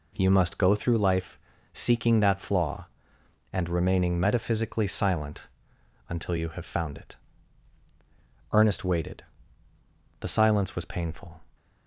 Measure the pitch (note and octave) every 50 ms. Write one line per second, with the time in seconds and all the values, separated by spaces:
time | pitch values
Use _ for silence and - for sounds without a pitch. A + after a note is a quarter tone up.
0 | _ _ _ - F#2+ F#2+ F#2+ F#2+ F#2 - - - F#2+ F#2 G#2 G#2 - B2 A#2+ A2
1 | G2+ F#2+ F#2 F#2+ - - - - _ _ _ _ _ _ _ - - - A#2+ A#2
2 | - A#2 A#2 A2 G#2 G2+ G2 - - - G2+ F#2 E2 D2 - - F2 - _ _
3 | _ _ _ _ _ _ _ _ _ _ - F#2 F2 E2+ E2+ F2 F2+ F#2 F#2+ F#2
4 | F2+ F2 F2 F2 F2+ G2+ A2 A2+ - - A#2 G#2+ A2+ - - A2+ G#2+ G2 - -
5 | G#2+ G2 F2+ D#2 D2 D2 D2 - - - _ _ _ _ _ _ _ _ _ _
6 | _ - E2+ E2 - - F2 D#2+ E2 E2 - F2 F2 - - F2 E2 D2+ F2 -
7 | D#2 - - _ _ _ _ _ _ _ _ _ _ - _ _ _ _ _ _
8 | _ _ _ _ _ _ _ _ - _ - G#2+ A2 G#2+ G2 - - F#2 F2+ E2
9 | D2 - - - - _ _ - - - - _ _ - _ _ _ _ _ _
10 | _ _ _ _ - G#2+ - - A2 A2 G#2+ G#2 G2 - - - F2+ - - F2
11 | E2+ E2 - - - F2 E2 - - - _ _ _ _ _ _ _